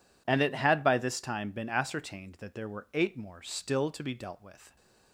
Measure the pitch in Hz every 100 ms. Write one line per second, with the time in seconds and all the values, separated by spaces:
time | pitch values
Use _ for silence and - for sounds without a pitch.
0 | _ _ - 135 143 131 139 160 139 127
1 | 123 - - 110 104 104 113 117 139 156
2 | - 98 92 90 104 113 110 104 - 151
3 | 190 127 101 87 - - - 135 151 -
4 | 139 120 101 87 101 - - _ _ _
5 | _